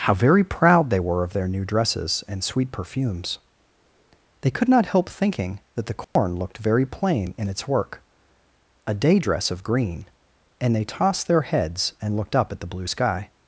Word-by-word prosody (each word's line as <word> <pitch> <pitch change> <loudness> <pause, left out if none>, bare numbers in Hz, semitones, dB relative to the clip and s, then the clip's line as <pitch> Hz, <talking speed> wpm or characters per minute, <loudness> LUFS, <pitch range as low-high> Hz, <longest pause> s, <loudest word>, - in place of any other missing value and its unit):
How 105 - +5
very 150 - +6
proud 170 -4 +5
they 95 - +2
were 90 0 -1
of 90 - -7
their 95 -2 -2
new 95 +1 -3
dresses 105 -4 0
and 100 -2 -7
sweet 130 +6 -1
perfumes! 105 -10 -4 1.0
They 135 - +2
could 245 - -1
not 250 -6 +6
help 180 0 +2
thinking 100 - -3 0.2
that - - -4
the - - -5
corn 90 0 -1
looked 90 +1 -7
very 110 +4 +2
plain 130 - -2
in 105 - -4
its 95 -1 -6
work - - -2 0.9
a 110 - -1
day 160 - +5
dress 105 - 0
of 90 0 -6
green, 105 - -2 0.5
and 120 -2 +2
they 110 -1 -1
tossed 190 - 0
their 170 -2 +4
heads 85 - -1
and 105 -1 -3
looked 105 -2 -4
up - - +2
at - - -10
the 85 - -10
blue 90 0 -8
sky. 95 +2 -2
105 Hz, 190 wpm, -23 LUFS, 95-140 Hz, 1.0 s, very